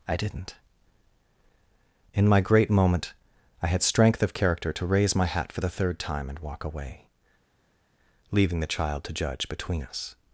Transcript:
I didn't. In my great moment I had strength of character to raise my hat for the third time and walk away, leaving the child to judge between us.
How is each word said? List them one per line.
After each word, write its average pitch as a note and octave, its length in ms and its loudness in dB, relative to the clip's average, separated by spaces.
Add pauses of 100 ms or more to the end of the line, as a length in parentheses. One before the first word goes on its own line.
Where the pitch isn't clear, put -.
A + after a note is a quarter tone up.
I F2 80 0
didn't. F#2 400 -6 (1600)
In G2+ 140 4
my G2+ 140 6
great A2 280 4
moment F#2 440 2 (480)
I - 60 0
had F2+ 160 0
strength A2+ 400 4
of G2+ 100 -2
character E2 400 -2
to - 120 -6
raise G2 300 2
my F#2 100 2
hat E2+ 260 -4
for - 100 -6
the F2+ 100 -2
third F2+ 300 -4
time C#2+ 300 -6
and C#2 100 -10
walk D2 240 -10
away, D2 420 -10 (1300)
leaving F2+ 280 2
the D#2+ 80 -2
child D2 380 -4
to D#2+ 80 -10
judge C#2+ 340 -6
between D#2 360 -6
us. - 320 -12 (180)